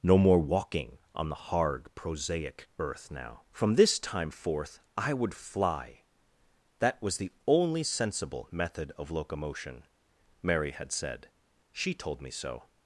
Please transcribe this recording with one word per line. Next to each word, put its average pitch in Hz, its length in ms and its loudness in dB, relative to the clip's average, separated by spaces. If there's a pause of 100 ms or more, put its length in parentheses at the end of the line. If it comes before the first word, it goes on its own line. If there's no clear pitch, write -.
No 92 140 10
more 95 220 10
walking 76 580 -2 (160)
on 80 160 -4
the 73 60 -6
hard, 80 580 -2
prosaic 78 720 -6 (120)
earth 71 320 -6
now; 62 300 -12 (100)
from 107 240 2
this 214 240 6
time 82 320 -4
forth - 480 -4 (180)
I 123 160 -2
would 120 220 -2
fly; 76 680 -4 (800)
that 120 220 2
was 101 160 -2
the 92 140 -6 (160)
only 165 360 4
sensible 73 680 -4
method 82 460 -4
of 73 140 -8
locomotion. 76 720 -6 (580)
Mary 78 300 0
had - 200 -10
said: - 360 -6 (440)
"She - 220 -4
told 73 280 -6
me 65 100 -10
so." 62 320 -8 (220)